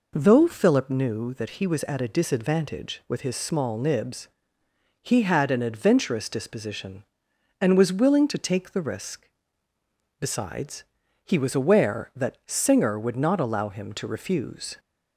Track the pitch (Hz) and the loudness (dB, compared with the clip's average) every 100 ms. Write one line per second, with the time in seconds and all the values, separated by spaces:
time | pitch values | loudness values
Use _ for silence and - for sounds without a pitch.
0 | _ 151 143 254 339 - 196 139 - 131 | _ 2 6 8 6 4 4 4 2 -2
1 | 131 107 120 131 110 - 190 156 - 139 | -2 -2 -6 -6 -10 -4 -4 -2 -4 -4
2 | 120 - 165 127 113 160 147 78 - - | -2 -2 0 -2 0 -2 -2 -8 -10 -14
3 | _ 120 131 117 - 160 127 110 143 127 | _ -6 -4 -6 -4 -2 -2 -2 -2 -2
4 | 123 120 - _ _ _ _ _ _ _ | -4 -12 -16 _ _ _ _ _ _ _
5 | - 247 196 165 139 127 120 113 202 254 | 2 2 4 2 2 0 -2 0 4 4
6 | - 113 - 113 - 117 107 101 98 95 | 2 -6 -6 -10 -10 -10 -10 -10 -12 -16
7 | _ _ _ _ _ _ 185 190 180 190 | _ _ _ _ _ _ 4 6 4 4
8 | 269 285 294 - - 185 185 196 139 101 | 4 4 2 -2 -2 -2 -2 -6 -6 -8
9 | - - _ _ _ _ _ _ _ _ | -10 -16 _ _ _ _ _ _ _ _
10 | _ _ 143 - 95 117 139 - - _ | _ _ -8 -6 -8 -8 -10 -12 -20 _
11 | _ _ - 165 127 139 135 208 117 110 | _ _ -2 -2 0 -2 4 4 2 -4
12 | - 123 123 _ - - - 269 131 107 | -10 -6 -6 _ -10 -2 2 4 2 0
13 | 117 120 156 190 123 107 104 98 101 - | -4 -2 -2 0 -2 -2 -4 -8 -10 -10
14 | 110 110 - 180 - - - - _ _ | -8 -8 -4 -4 -4 -12 -14 -16 _ _
15 | _ | _